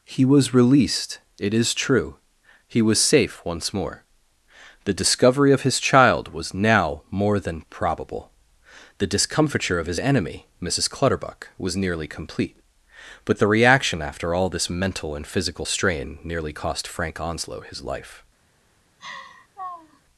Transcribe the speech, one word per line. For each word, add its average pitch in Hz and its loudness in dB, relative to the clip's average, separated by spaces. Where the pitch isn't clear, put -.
He - 2
was 139 4
released, 123 4
it 101 -2
is 117 0
true; 85 0
he - 0
was 110 4
safe - 2
once 85 -6
more. 87 -6
The 101 0
discovery 127 4
of 135 4
his - 0
child 113 4
was 82 -10
now 92 2
more 101 0
than 85 -6
probable. - -6
The 98 -2
discomfiture - -2
of 80 -4
his 85 -4
enemy, 95 -2
Missus 85 -4
Clutterbuck, - -2
was 92 -4
nearly 87 -2
complete, - -6
but 107 0
the 107 4
reaction 113 4
after 76 -6
all 90 0
this 80 -4
mental 87 -4
and 73 -10
physical 85 -4
strain 76 -4
nearly 80 -6
cost - -6
Frank 80 -8
Onslow 80 -8
his - -16
life. - -12